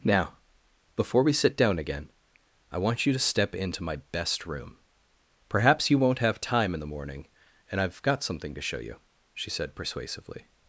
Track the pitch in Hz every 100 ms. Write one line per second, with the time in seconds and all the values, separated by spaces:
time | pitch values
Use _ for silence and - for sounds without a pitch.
0 | 107 101 - - _ _ _ _ _ -
1 | - 123 147 147 - - 117 87 76 71
2 | - _ _ _ _ _ _ 87 101 117
3 | 139 131 - - 101 92 95 82 82 76
4 | - 85 85 - 87 73 - - _ _
5 | _ _ _ _ _ 104 120 151 - 143
6 | 131 127 113 107 - 120 101 82 73 73
7 | 69 69 - _ _ _ _ 98 95 -
8 | 135 139 - 80 76 73 - 64 57 -
9 | _ _ _ - - - 76 - 80 -
10 | - - - - - _